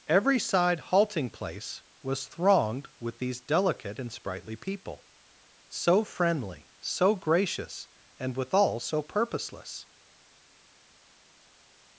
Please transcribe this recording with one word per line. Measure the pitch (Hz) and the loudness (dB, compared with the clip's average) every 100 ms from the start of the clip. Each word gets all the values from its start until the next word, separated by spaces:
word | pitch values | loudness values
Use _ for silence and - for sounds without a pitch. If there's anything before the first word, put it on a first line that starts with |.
| - | 2
Every | 175 202 156 | 2 4 0
side | - 185 180 175 | 2 2 2 0
halting | - 190 214 170 127 | 2 4 4 0 -4
place | - 92 87 - - _ _ | -4 -8 -8 -10 -14 _ _
was | 135 135 - | -6 -4 -6
thronged | - 185 185 107 123 139 _ | 0 4 6 4 -2 -10 _
with | 117 - | -8 -4
these | 127 120 | -6 -6
delicate | - 160 196 - 101 107 | 0 2 2 -2 -6 -8
and | 120 | -8
sprightly | - 98 92 90 110 | -8 -8 -8 -8 -8
people, | - 196 - 76 _ _ _ _ _ _ _ | -6 -8 -8 -12 _ _ _ _ _ _ _
so | - - 190 | -2 4 4
friendly, | 214 - 170 160 101 78 - _ | 2 -2 0 0 -4 -10 -16 _
so | - - 185 | -10 2 2
gracious, | 202 156 170 202 - 82 - - _ _ _ | 2 2 2 2 -4 -8 -12 -16 _ _ _
and | 131 127 | -4 -4
withal | 127 190 190 113 | 0 4 4 0
so | - 151 | -2 -4
purposeless. | 147 208 226 - - - - - - _ _ _ _ _ _ _ _ _ _ _ _ _ _ _ _ _ _ _ _ | -2 -2 -2 -4 -8 -12 -14 -16 -16 _ _ _ _ _ _ _ _ _ _ _ _ _ _ _ _ _ _ _ _